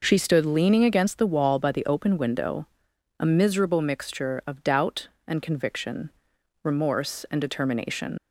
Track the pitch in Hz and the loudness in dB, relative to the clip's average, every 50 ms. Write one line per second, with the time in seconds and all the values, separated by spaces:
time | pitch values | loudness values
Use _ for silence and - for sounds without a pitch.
0 | - - 208 185 - - 180 165 151 151 151 160 170 196 214 220 233 240 208 190 | 4 4 4 4 4 4 4 4 4 2 2 2 4 4 4 4 4 4 4 2
1 | 185 - - - 226 196 165 147 139 139 139 135 143 143 135 139 - - 143 147 | 0 0 0 -2 -2 0 2 2 2 2 2 2 0 0 -2 -2 -2 -2 -2 0
2 | - 202 196 156 131 117 120 - - - - 156 156 _ _ _ _ _ _ _ | 2 0 2 2 0 -2 -2 -2 -4 -4 -6 -6 -8 _ _ _ _ _ _ _
3 | _ _ _ _ 160 160 160 170 196 208 185 196 196 175 175 165 151 143 139 - | _ _ _ _ 0 2 4 4 4 2 2 0 0 2 0 0 0 0 -4 -4
4 | - - - - 139 131 131 127 _ - 131 131 _ 143 139 139 156 - - - | -6 -12 -8 -6 -4 -4 -4 -6 _ -10 -12 -4 _ 2 2 2 2 0 -4 -8
5 | - - _ _ _ - 165 156 - - 156 135 131 110 - - - 117 - - | -12 -14 _ _ _ -6 -4 -4 -2 -4 -4 -2 -4 -6 -6 -6 -8 -8 -8 -8
6 | - 156 _ _ _ _ _ _ _ _ _ _ _ 156 143 143 156 147 123 113 | -10 -12 _ _ _ _ _ _ _ _ _ _ _ -2 -2 0 0 0 0 -2
7 | 147 - - - - - - 151 143 135 - - 139 131 123 113 - - - - | -2 -4 -8 -10 -10 -6 -4 -4 -4 -4 -4 -4 -2 -2 -2 -2 -4 -6 -6 -6
8 | - 67 - - _ _ | -6 -8 -8 -10 _ _